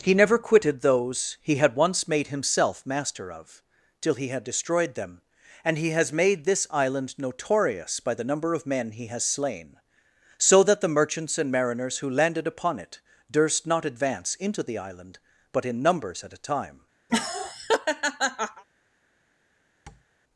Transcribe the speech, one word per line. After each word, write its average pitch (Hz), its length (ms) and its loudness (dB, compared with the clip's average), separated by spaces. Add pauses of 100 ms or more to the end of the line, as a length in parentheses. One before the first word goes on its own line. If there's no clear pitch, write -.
He 185 120 6
never 208 240 6
quitted 156 420 4
those 127 600 0
he 151 140 2
had 135 200 4
once 170 320 2
made 151 200 0
himself 139 580 -2
master 131 460 -6
of, 82 300 -18 (400)
till 156 140 2
he 131 140 -6
had 123 140 -6
destroyed 165 520 -2
them, 90 260 -10 (420)
and 160 140 0
he 160 140 -2
has 160 200 2
made 165 340 2
this 190 260 2
island 135 480 -2
notorious 131 800 -2
by 120 160 -2
the 117 80 -8
number 151 320 -2
of 147 100 -8
men 131 260 -4
he 113 160 -12
has 120 160 -6
slain; 92 540 -4 (640)
so 190 240 8
that 202 180 4
the 190 60 0
merchants 151 500 0
and 143 140 -2
mariners 127 480 -2
who 139 100 -4
landed 156 380 0
upon 160 320 -4
it, - 200 -16 (300)
durst 151 380 2
not 165 180 0
advance 123 480 -4
into 196 300 -6
the 113 160 -6
island 92 400 -14 (320)
but 127 160 -2
in 120 160 -4
numbers 147 400 0
at 92 100 -18
a - 80 -20
time." 92 400 -6 (3500)